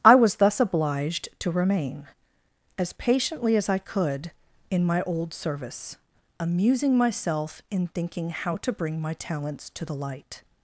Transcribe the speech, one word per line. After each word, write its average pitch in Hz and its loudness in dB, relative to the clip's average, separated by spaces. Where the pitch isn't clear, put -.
I 226 12
was 233 4
thus 202 4
obliged 156 -2
to 175 -4
remain, 165 -2
as 180 -2
patiently 240 0
as 208 0
I 190 2
could, 160 -4
in 180 2
my 170 2
old 165 -4
service, 143 -8
amusing 240 2
myself 165 -2
in 185 -2
thinking 165 -6
how 180 -6
to - -4
bring 160 -4
my 156 -4
talents 147 -8
to - -10
the 156 -8
light. 139 -10